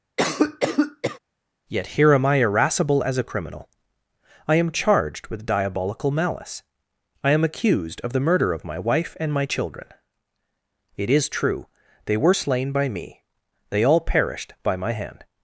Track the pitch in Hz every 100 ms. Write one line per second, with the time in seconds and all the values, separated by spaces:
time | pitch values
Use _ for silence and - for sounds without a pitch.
0 | _ - - - 302 - - - 302 -
1 | - - _ _ _ _ _ 104 - -
2 | 151 139 135 143 113 104 143 - 147 143
3 | 131 131 123 104 78 - - _ _ _
4 | _ _ _ - - 160 170 - - 180
5 | 78 - - 107 110 101 98 92 95 113
6 | 143 147 175 104 - - _ _ _ _
7 | _ _ 139 151 160 - 226 123 82 -
8 | 120 127 143 180 101 80 - 80 101 143
9 | 170 - 156 143 139 - 87 - - -
10 | _ _ _ _ _ _ _ _ _ -
11 | 101 147 - - 135 71 - _ _ _
12 | - 107 151 190 - 127 135 139 139 98
13 | 76 - _ _ _ _ _ 101 120 160
14 | 165 165 85 - - - 104 92 98 113
15 | 76 - - _